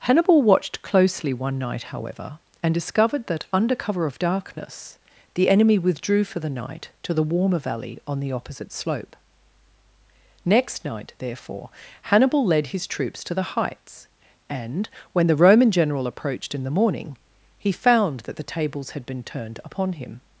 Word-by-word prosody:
Hannibal 325 +4 +6
watched 210 -6 +3
closely 185 -6 +2
one 135 +1 -3
night, 120 -2 -5
however, 150 - -10 0.2
and 165 -1 +2
discovered 220 - +1
that, 165 -3 -3
under 225 +7 +3
cover 185 -8 -2
of 135 - -8
darkness, 185 +2 -5 0.4
the 185 +1 +3
enemy 215 +2 +6
withdrew 185 +3 +1
for 195 -3 -7
the 155 -2 -5
night 135 +4 -8
to 170 - -2
the 155 - +2
warmer 175 +3 +1
valley 120 -3 -7
on 140 -1 -3
the 140 -1 -4
opposite 130 +2 -8
slope. - - -5 1.3
Next 225 +8 +2
night, - - -8
therefore, - - -9 0.3
Hannibal 265 +7 +4
led 155 - +2
his 185 +7 -5
troops - - -5
to 175 - -5
the 190 -1 -3
heights, - - -5 0.4
and, 140 - -5 0.2
when 170 -2 +4
the 160 - +4
Roman 200 - +8
general 150 - +1
approached 135 +2 -6
in 135 - -5
the 130 - -4
morning, 170 - 0 0.4
he 200 - 0
found 205 - +3
that - - -10
the 155 - -6
tables 145 -4 -5
had 145 -5 -9
been 130 -1 -7
turned 115 -1 -9
upon 190 -1 -4
him. 125 -6 -12
170 Hz, 165 wpm, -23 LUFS, 140-200 Hz, 1.3 s, Roman